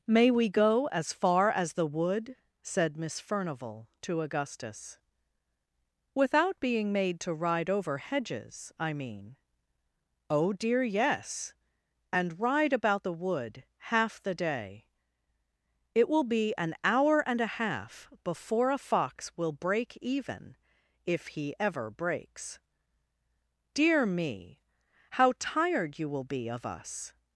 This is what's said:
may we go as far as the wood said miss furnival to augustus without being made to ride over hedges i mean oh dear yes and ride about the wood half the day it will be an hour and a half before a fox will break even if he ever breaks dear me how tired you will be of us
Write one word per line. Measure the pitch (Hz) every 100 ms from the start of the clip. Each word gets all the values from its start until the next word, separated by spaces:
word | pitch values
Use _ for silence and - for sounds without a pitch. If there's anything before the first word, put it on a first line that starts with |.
| -
may | 220 247
we | 240 226
go | 214 214 220 285
as | 175 160
far | - 190 180 202
as | - 170
the | -
wood | 160 151 170 208 226 254 _ _
said | - - 165 151
miss | 160 -
furnival | - 208 180 131 120 107 113 _
to | - 165
augustus | 151 151 143 - 113 - - - _ _ _ _ _ _ _ _ _ _ _
without | 269 269 302 359 370
being | 254 233 208
made | 202 190 170
to | -
ride | 156 170 170 165
over | 202 170 139
hedges | - 285 226 127 110 - - -
i | 160
mean | 147 131 104 101 135 _ _ _ _ _ _ _ _ _
oh | 151 175
dear | 208 226 247
yes | 254 196 269 208 - - - _ _ _ _ _ _
and | 180 180 165
ride | 240 285 302
about | 254 220 202
the | 196
wood | 165 185 165 117 120 _ _ -
half | 226 226 -
the | 196
day | 175 170 135 101 101 _ _ _ _ _ _ _ _ _ _ _
it | 226 233
will | 311
be | 247 226 214 -
an | 165 -
hour | 185 240 294 302 269
and | 240
a | 214 -
half | 220 123 107 - - -
before | - 160 - 226 254
a | 277
fox | - 202 135 - - -
will | 165
break | 147 175 214 247 -
even | 240 277 233 101 - - _ _ _ _
if | - 175 -
he | - 143 -
ever | 208 165 110
breaks | - 170 143 - - - - _ _ _ _ _ _ _ _ _ _ _
dear | - 320 320 226
me | 175 160 98 90 - _ _ _ _ _
how | - 254 247
tired | - 311 349 311 160 139
you | 151
will | 143
be | 131 135 113
of | 120 120
us | 85 - - - _ _